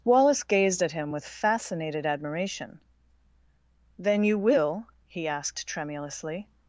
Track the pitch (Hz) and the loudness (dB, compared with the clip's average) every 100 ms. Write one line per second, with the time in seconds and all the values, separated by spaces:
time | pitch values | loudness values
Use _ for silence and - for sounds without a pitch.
0 | 233 254 277 277 - 196 196 180 170 160 | 6 6 6 4 2 4 4 2 -2 -2
1 | 147 147 - - 214 226 - 170 156 151 | -4 -6 -8 -2 0 0 -2 -6 -4 -2
2 | 151 143 147 160 190 - - - _ _ | -2 -2 -4 -4 -6 -8 -12 -16 _ _
3 | _ _ _ _ _ _ _ _ _ - | _ _ _ _ _ _ _ _ _ -4
4 | 190 208 208 214 208 285 151 180 226 _ | 2 4 4 4 4 4 2 -2 -10 _
5 | _ 180 160 147 - - - 175 151 147 | _ -8 -4 -4 -8 -10 -10 -8 -8 -8
6 | 147 - 160 170 208 _ | -10 -10 -8 -8 -12 _